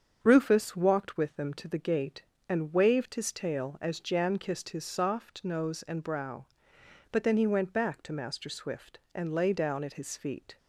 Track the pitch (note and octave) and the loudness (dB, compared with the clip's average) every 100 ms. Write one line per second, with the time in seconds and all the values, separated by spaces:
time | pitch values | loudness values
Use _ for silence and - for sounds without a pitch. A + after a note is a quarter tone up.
0 | _ _ A3 C4+ - G#3+ - F3+ F#3 G3 | _ _ 8 8 8 2 2 2 4 4
1 | - - D3+ - C#3+ C#3+ E3 E3 E3+ D#3+ | 0 -4 -4 -2 -6 -6 -6 -4 0 -2
2 | C#3 - _ _ - F3 D#3 F3 G#3 B3+ | -2 -10 _ _ -2 -2 2 4 6 4
3 | B3 - G#3+ - F3+ C#3+ C3 C#3+ E3 D#3+ | 0 -6 -6 -4 -2 -2 -4 -4 -6 -6
4 | - F3 F3 G3 - E3+ - E3 - - | -2 0 2 0 -2 -6 -6 -10 -6 -2
5 | F#3 A3+ - - F#3+ E3 D#3+ E3 - E3 | 0 -2 -8 -10 -6 -4 -4 -6 -8 -8
6 | D#3+ D3+ C3+ B2 C3+ _ _ - - - | -4 -6 -6 -10 -14 _ _ -20 -20 -20
7 | _ A3 A3+ A3 A3 G3+ F#3+ A3 A3+ - | _ -2 2 2 4 2 0 -2 -2 -4
8 | - D3+ A#2+ - D3 - D3 - - - | -8 -8 -6 -8 -10 -10 -8 -8 -12 -20
9 | _ - E3+ D#3+ F#3 F#3 D3+ C#3 C#3+ - | _ -6 -2 0 2 2 0 -2 -6 -8
10 | C#3 - D3 B2 - - | -10 -8 -6 -8 -12 -20